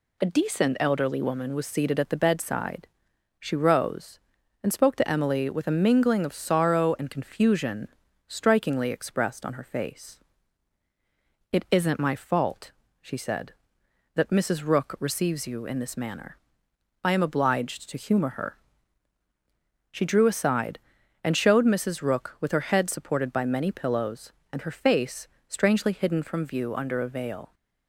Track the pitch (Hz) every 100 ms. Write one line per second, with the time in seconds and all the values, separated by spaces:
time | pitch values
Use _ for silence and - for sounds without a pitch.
0 | _ _ 185 285 415 - 143 131 143 139
1 | 135 139 131 127 131 143 143 - 147 147
2 | 143 156 165 165 - 127 - - - _
3 | _ _ _ _ - 147 160 151 - -
4 | - - _ _ _ _ 202 - 269 -
5 | - 151 143 135 135 156 160 160 202 247
6 | 240 220 151 - - 160 165 165 165 165
7 | 139 139 - - 226 190 123 104 101 _
8 | _ _ _ - 220 220 165 135 123 110
9 | - - 117 - - 127 139 127 104 -
10 | - - _ _ _ _ _ _ _ _
11 | _ _ _ _ _ 185 - 185 170 151
12 | 143 139 - 175 123 - - _ _ _
13 | - 131 - 104 - _ _ _ _ _
14 | _ - - 190 - 165 147 156 - -
15 | 143 - 175 156 - 120 113 131 123 -
16 | 120 95 - - _ _ _ _ _ _
17 | 180 185 170 143 135 127 123 - - 139
18 | - 208 139 - - - _ _ _ _
19 | _ _ _ _ _ _ _ _ _ -
20 | 180 202 226 - 147 123 113 - _ _
21 | _ _ 165 165 208 214 240 196 190 170
22 | 139 127 - - 156 156 - 196 185 -
23 | - 143 131 131 127 131 175 - 131 120
24 | 110 113 - _ _ 143 - - 269 180
25 | 123 - - _ _ - 202 214 214 185
26 | 180 165 156 165 151 131 120 117 135 127
27 | 123 127 123 95 - _ _ _